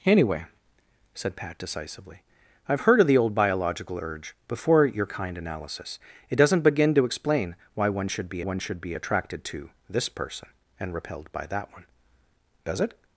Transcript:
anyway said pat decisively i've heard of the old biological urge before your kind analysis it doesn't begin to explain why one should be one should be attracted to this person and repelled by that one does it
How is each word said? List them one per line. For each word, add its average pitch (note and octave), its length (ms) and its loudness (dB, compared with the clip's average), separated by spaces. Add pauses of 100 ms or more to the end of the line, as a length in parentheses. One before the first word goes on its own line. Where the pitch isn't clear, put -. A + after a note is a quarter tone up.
anyway A2+ 400 4 (680)
said - 220 -8
pat E2+ 220 -12
decisively F2+ 640 -12 (460)
i've C#3+ 140 -2
heard A#3+ 180 6
of F3+ 80 8
the C3+ 100 8
old A2+ 180 4
biological F#2 640 0
urge D#2+ 340 -12 (120)
before D#3 380 4
your G#2+ 200 -2
kind F2+ 320 -8
analysis D#2+ 640 -10 (300)
it - 80 -2
doesn't D3+ 240 4
begin D3+ 340 4
to C3+ 100 6
explain A#2+ 500 -2 (200)
why G#2 140 0
one G2 180 -2
should F#2+ 220 -6
be F2+ 120 -8
one F#2 180 -4
should F#2 220 -8
be F2 120 -8
attracted F2+ 520 -4
to C#2+ 260 -12 (180)
this A2 200 -4
person - 400 -10 (300)
and F#2 140 -6
repelled D#2+ 400 -10
by D2+ 140 -8
that G2 260 -6
one - 120 -20 (800)
does F2 160 -4
it A3+ 140 -2 (220)